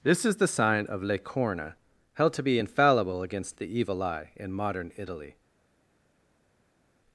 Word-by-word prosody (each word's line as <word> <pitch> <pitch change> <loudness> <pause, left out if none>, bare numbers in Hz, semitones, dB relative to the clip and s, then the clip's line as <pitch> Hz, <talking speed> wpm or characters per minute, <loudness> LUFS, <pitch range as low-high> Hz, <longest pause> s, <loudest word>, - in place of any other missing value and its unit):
This 170 - +4
is 215 -4 +3
the 190 - +4
sign 110 - +3
of 100 -2 -7
"le 100 -1 0
corna," 95 - -4 0.4
held 160 +2 +4
to - - -4
be 130 -3 +3
infallible 115 -5 +4
against 95 +1 -7
the - - -7
Evil 100 -5 -2
Eye 85 -5 -5
in 100 -2 -10
modern 95 -4 -4
Italy. - - -11
105 Hz, 150 wpm, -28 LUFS, 95-130 Hz, 0.4 s, This